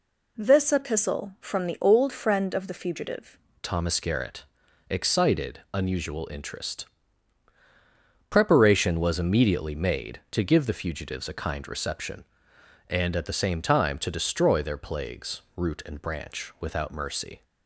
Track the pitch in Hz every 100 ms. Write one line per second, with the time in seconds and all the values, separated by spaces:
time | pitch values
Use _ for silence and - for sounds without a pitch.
0 | _ _ _ - 214 294 285 190 - 220
1 | 196 - 202 - - 190 175 - 196 226
2 | 269 - 220 202 190 185 185 - 180 165
3 | - - - _ _ _ - 87 85 -
4 | 85 71 60 - - _ _ _ _ 90
5 | - - 180 80 67 - - 98 95 92
6 | 80 76 78 73 - - - - - _
7 | _ _ _ _ _ _ _ _ _ _
8 | _ _ _ 208 208 151 107 101 98 82
9 | 85 82 87 107 117 85 78 73 92 71
10 | 55 62 _ - 98 165 127 101 87 78
11 | 73 64 - - - 71 69 - - -
12 | - - - _ _ _ - - _ 90
13 | 87 85 85 - 98 82 - 147 78 69
14 | - 82 - - 175 85 76 76 - 76
15 | 62 60 - - _ - 87 73 - 76
16 | - 73 - - - _ 78 - 76 73
17 | 71 - - - _ _